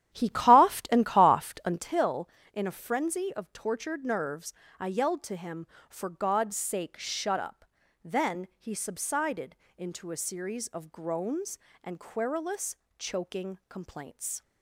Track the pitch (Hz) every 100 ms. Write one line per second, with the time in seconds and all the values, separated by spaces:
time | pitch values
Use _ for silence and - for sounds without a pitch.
0 | _ - 226 - - 247 370 - - 240
1 | 220 202 175 135 - - 180 170 - 339
2 | 220 135 175 _ _ 208 196 - - 247
3 | 320 359 381 - 185 - 220 226 311 320
4 | 262 214 147 151 - - - - 185 190
5 | 285 349 - 185 175 165 165 - - -
6 | 190 170 196 202 220 202 - 196 170 -
7 | - - 208 190 95 _ _ _ _ _
8 | 170 220 285 175 185 _ 233 208 - 180
9 | - 285 311 208 131 - _ - 180 175
10 | 175 160 - 180 185 233 220 165 160 -
11 | 165 165 196 311 403 - _ - - 175
12 | - - 233 320 330 403 - - _ _
13 | - 190 180 190 190 185 _ 196 175 -
14 | 139 - - - _ _